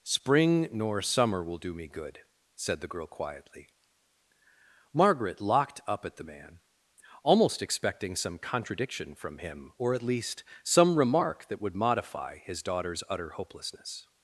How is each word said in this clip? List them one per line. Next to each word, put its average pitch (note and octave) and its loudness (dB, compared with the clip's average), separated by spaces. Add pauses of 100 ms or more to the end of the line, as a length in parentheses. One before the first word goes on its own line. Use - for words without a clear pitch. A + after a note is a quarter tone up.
"Spring E3 4
nor A2 -2
summer G2+ 2
will E2+ -6
do F2 -8
me E2 -10
good," D2 -12 (340)
said D#2+ -4
the F2 -10
girl E2 -8
quietly. C#2+ -10 (1200)
Margaret C#3 4
locked A#2+ 2
up G#2 -4
at E2+ -8
the - -16
man, D2+ -18 (600)
almost G3 4
expecting F#2+ -2
some E2+ -4
contradiction G2+ -4
from D2+ -12
him, D2 -12
or B2 0
at A#2+ -4
least A#2+ -4 (220)
some F3 6
remark D#3 2
that G2 -6
would G2 -4
modify F#2 0
his - -8
daughter's F2+ -4
utter F2 -6
hopelessness. - -12 (160)